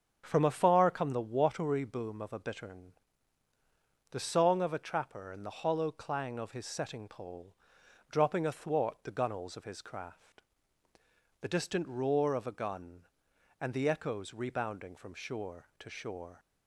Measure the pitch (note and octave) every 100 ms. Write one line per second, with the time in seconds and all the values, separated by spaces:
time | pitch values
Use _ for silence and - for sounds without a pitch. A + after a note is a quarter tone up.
0 | _ _ - D#3 D3+ - F#3 F3+ F3+ -
1 | D3+ B2 A2+ A#2+ D3+ - D#3 C#3 B2+ B2
2 | A2 G#2+ G#2+ A2 A#2 G#2+ G2+ F#2 F2+ _
3 | _ _ _ _ _ _ _ _ _ _
4 | _ C3+ - E3+ E3+ F#3 F3 D3+ - E3
5 | - G#2 F#2+ G2 G2+ - D#3+ D#3+ D#3+ -
6 | - C#3 C3+ A#2 A2+ C3 - - C#3 A#2
7 | G#2 - F2+ F2 F2+ _ _ _ _ -
8 | _ D3+ D3+ F#3 D#3 - D#3+ D3+ A2+ -
9 | - G2 B2 G2+ F2+ G#2+ G#2+ F#2 - G2+
10 | F2 - _ - _ _ _ _ _ _
11 | _ _ _ _ C3+ F3 - F#3 C#3+ B2
12 | C3 C#3+ D3 C3 B2 G#2+ A2 F#2 F2 F2
13 | _ _ _ _ _ _ C3+ C3 C#3+ D3+
14 | D3+ G#2+ F#2+ A2+ B2 B2+ A2+ G2+ F#2 F2+
15 | G#2 F2 - A#2+ G2 E2+ - _ A#2 -
16 | B2 F#2 F2 F2+ _ _